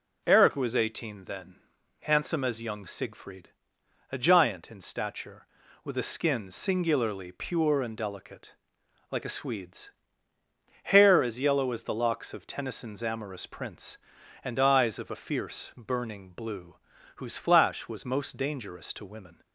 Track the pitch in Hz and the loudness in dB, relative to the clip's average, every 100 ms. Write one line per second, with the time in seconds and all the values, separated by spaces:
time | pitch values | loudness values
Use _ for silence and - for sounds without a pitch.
0 | _ _ - 202 190 143 123 120 113 - | _ _ 4 8 8 4 0 2 0 -2
1 | 113 104 92 98 90 92 _ _ _ _ | -10 -10 -8 -10 -10 -20 _ _ _ _
2 | - 151 147 156 127 110 113 104 98 - | 0 0 2 0 0 -2 -6 -6 -8 -4
3 | 123 - - 95 - _ _ _ _ _ | -6 -6 -14 -14 -18 _ _ _ _ _
4 | _ 135 135 180 131 92 - 104 - - | _ -2 6 6 6 0 -12 -10 -8 -4
5 | 107 - 107 101 _ _ _ - 147 127 | -4 -6 -12 -16 _ _ _ -12 -4 -2
6 | - - 165 123 95 - - 185 165 143 | -2 0 0 0 -4 -4 0 2 2 2
7 | 113 98 90 - - 170 156 147 120 110 | 2 -2 -8 -10 -2 2 4 2 0 -2
8 | 107 98 - 98 - _ _ _ _ _ | -4 -4 -12 -18 -18 _ _ _ _ _
9 | _ 131 127 - 143 107 90 - - _ | _ -6 -4 -4 -2 -4 -6 -12 -14 _
10 | _ _ _ _ _ _ _ _ - 196 | _ _ _ _ _ _ _ _ 4 8
11 | 202 175 123 113 139 143 131 117 - 110 | 8 6 4 2 2 2 0 -2 -4 0
12 | 120 110 - 107 - - 135 - 117 101 | 0 0 -6 -10 -8 -6 -4 -6 -6 -6
13 | 113 113 101 95 - - 120 87 - - | -4 -4 -8 -10 -12 -10 -10 -6 -8 -8
14 | _ - - - 127 120 135 135 120 107 | _ -20 -20 -10 -6 2 6 6 4 0
15 | 110 107 - 139 95 - - - 113 123 | -6 -10 -4 -4 -2 -6 -6 -10 -4 -2
16 | 117 101 95 90 113 101 87 85 _ - | -2 -8 -12 -8 -6 -6 -8 -20 _ -20
17 | - - 127 - - 170 110 - - 110 | -20 -12 -6 -4 4 6 6 0 -8 -8
18 | 123 135 - 120 139 147 107 87 - - | -2 -2 -2 -4 -4 -4 -8 -10 -10 -10
19 | 98 107 90 82 _ | -10 -12 -14 -20 _